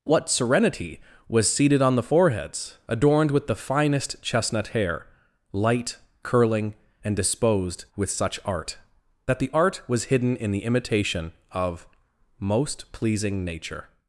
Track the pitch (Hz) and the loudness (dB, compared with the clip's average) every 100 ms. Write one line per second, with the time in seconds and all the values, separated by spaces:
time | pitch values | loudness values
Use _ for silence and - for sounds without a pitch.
0 | - - - - 120 147 220 - 85 - | 2 0 2 -2 2 4 4 0 -12 -14
1 | - - - 113 107 - 143 139 131 127 | -20 -20 0 2 2 4 4 6 4 2
2 | 113 156 180 107 76 - - - - 113 | 4 4 4 2 -6 -10 -12 -16 -6 2
3 | 147 151 156 139 - - - 135 151 143 | 4 4 4 0 0 -6 -2 0 2 0
4 | - - - 117 - 110 107 117 92 78 | -4 -8 -2 -2 0 -4 -2 -2 -2 -4
5 | - _ _ _ _ 98 110 123 - - | -10 _ _ _ _ 0 2 0 -2 -12
6 | _ _ - 123 113 110 107 - _ _ | _ _ 0 4 4 2 -2 -8 _ _
7 | 107 104 98 - 117 104 90 82 - - | -4 0 0 0 2 2 -2 -8 -14 -6
8 | 98 - 98 - - 87 - - _ _ | -6 -2 -4 -4 -6 -6 -8 -14 _ _
9 | _ _ - 131 135 156 185 - - 120 | _ _ -4 -2 0 2 0 -2 -4 -4
10 | - 135 123 127 110 101 113 123 - 110 | 0 0 0 -2 -2 -2 0 -2 0 0
11 | 101 90 82 _ _ 92 92 85 - _ | 0 -4 -8 _ _ -4 -4 -6 -16 _
12 | _ _ _ _ 98 107 147 - - - | _ _ _ _ -2 0 0 -6 -14 -4
13 | 113 107 104 98 87 82 - 73 - _ | -2 0 -2 -4 -6 -8 -12 -14 -16 _